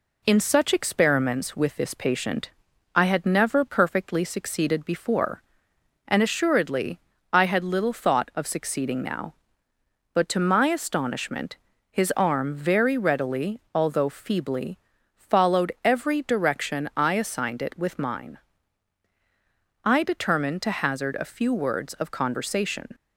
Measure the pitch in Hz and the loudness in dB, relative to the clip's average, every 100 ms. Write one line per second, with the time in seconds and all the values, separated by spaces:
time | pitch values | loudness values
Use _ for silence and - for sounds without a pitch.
0 | _ _ - 208 - 285 294 359 - - | _ _ 2 4 4 2 4 0 -2 4
1 | 156 139 131 127 - - 147 - 127 - | 4 6 2 -2 -6 -2 -2 0 -6 -2
2 | 135 123 - - - _ _ _ _ - | -2 -2 -2 -4 -8 _ _ _ _ 2
3 | 185 190 185 190 226 277 269 - 175 190 | 2 2 2 2 4 2 0 2 2 0
4 | - 170 180 196 - - 151 156 156 170 | -2 -4 -2 -6 -6 -2 0 0 -4 -6
5 | - 220 - - _ _ _ _ _ _ | -2 0 -2 -4 _ _ _ _ _ _
6 | - 202 220 - 339 269 156 135 87 180 | -2 0 2 0 2 2 0 -2 -4 -8
7 | _ _ _ 180 185 196 180 185 226 233 | _ _ _ 2 4 0 0 -2 -2 0
8 | 180 131 - - 151 156 - - 127 127 | 2 2 0 -6 -6 -6 -6 -4 -2 -4
9 | - - - - _ _ _ _ _ _ | -4 -6 -10 -14 _ _ _ _ _ _
10 | _ 170 175 185 180 190 285 330 - 170 | _ -2 0 0 2 4 2 0 -2 -4
11 | 127 127 - 76 - - _ _ _ - | -2 -6 -6 -8 -8 -12 _ _ _ -2
12 | 185 - 180 139 139 147 147 196 240 269 | 0 2 2 2 -2 -2 0 2 2 2
13 | 180 143 131 131 165 220 _ 160 160 147 | 0 0 -2 -2 -4 -6 _ -2 0 2
14 | 139 - - 196 139 131 131 185 _ _ | -2 -4 -4 -4 -2 -6 -6 -12 _ _
15 | _ _ _ 196 180 180 180 - 226 254 | _ _ _ 4 4 4 0 0 0 2
16 | 294 302 - 233 165 139 - 143 147 - | 0 -4 -2 0 2 0 -4 -4 -4 0
17 | 151 196 220 - 120 120 135 - 180 - | 0 0 -4 -4 -6 -4 -8 -4 -6 -4
18 | 135 101 - 69 _ _ _ _ _ _ | -6 -6 -12 -20 _ _ _ _ _ _
19 | _ _ _ _ _ _ _ _ 208 269 | _ _ _ _ _ _ _ _ 2 2
20 | 330 339 - 160 143 175 220 190 143 135 | 2 -2 0 0 0 -2 -4 -2 -2 -2
21 | 139 - - - 240 233 139 110 143 - | -4 -4 -8 -4 -2 0 -2 -2 -6 -8
22 | 160 - 127 123 - 101 - - 50 - | -8 -2 -2 -2 -4 -2 -2 -6 -12 -20
23 | _ | _